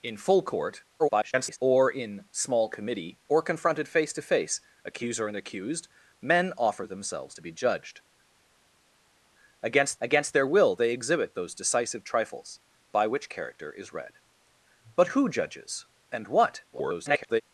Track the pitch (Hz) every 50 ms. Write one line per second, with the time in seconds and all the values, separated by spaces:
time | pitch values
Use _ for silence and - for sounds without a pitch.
0 | - 123 110 104 - - 196 185 - - - 90 76 90 - - _ _ _ _
1 | 160 143 - 104 110 - - 131 - - - - 127 131 131 131 131 127 - 135
2 | 120 107 101 98 - _ - - - 139 127 117 110 110 - - 104 113 120 101
3 | 82 87 - _ _ - 143 160 160 - 165 156 - 170 156 156 151 - - 165
4 | 156 - - 156 - - 185 127 80 - - - _ _ _ _ _ - - -
5 | 120 120 113 113 110 107 104 101 - - - 98 92 120 165 165 - _ _ _
6 | _ _ _ _ - 131 170 175 180 185 - - 120 107 - - 95 82 92 98
7 | 98 - - 76 65 - - - 80 85 82 - 123 120 98 78 - - - -
8 | _ _ _ _ _ _ _ _ _ _ _ _ _ _ _ _ _ _ _ _
9 | _ _ _ _ _ _ _ _ _ _ _ _ - 113 117 139 139 - - _
10 | 117 120 147 147 143 - - 147 135 135 160 208 185 117 92 90 120 117 120 127
11 | 113 123 170 156 104 - _ - 90 85 - - 95 - - 120 120 - - 110
12 | - - - 117 110 - - - - - - - _ _ _ _ _ _ - 107
13 | 107 110 123 - - - - 92 78 64 - - 76 76 - - 95 - - 78
14 | 64 - _ _ _ _ _ _ _ _ _ _ _ _ _ _ _ - _ -
15 | 180 175 - 269 277 208 - 110 82 - - - - - - - - _ _ _
16 | _ _ 127 117 107 101 131 208 233 - - - _ _ - - 135 76 87 85
17 | - 143 147 - - _ 113 113 _ _